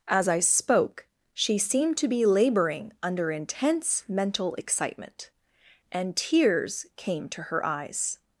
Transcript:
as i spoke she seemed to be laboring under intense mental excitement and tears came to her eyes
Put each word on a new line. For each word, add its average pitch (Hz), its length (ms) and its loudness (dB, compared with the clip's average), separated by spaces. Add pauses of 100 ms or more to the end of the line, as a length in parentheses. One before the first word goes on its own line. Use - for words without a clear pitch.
as 190 200 2
i 170 120 2
spoke - 680 2 (260)
she - 240 0
seemed 302 400 0
to 294 100 0
be 233 180 2
laboring 190 680 2 (100)
under 180 300 -2
intense 262 760 -2
mental 196 480 -2
excitement - 760 -6 (640)
and 185 240 -4
tears 226 680 2 (100)
came 156 340 -6
to - 140 -10
her - 220 -4
eyes - 540 -4 (220)